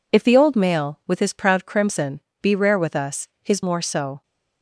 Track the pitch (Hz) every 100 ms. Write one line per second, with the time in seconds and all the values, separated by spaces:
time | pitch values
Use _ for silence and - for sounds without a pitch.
0 | _ 214 - 254 302 247 185 165 143 147
1 | - 180 202 - 202 185 - 214 208 -
2 | 139 147 _ _ 202 196 202 202 160 151
3 | 139 - - _ - 202 185 170 - 160
4 | 139 139 _ _ _ _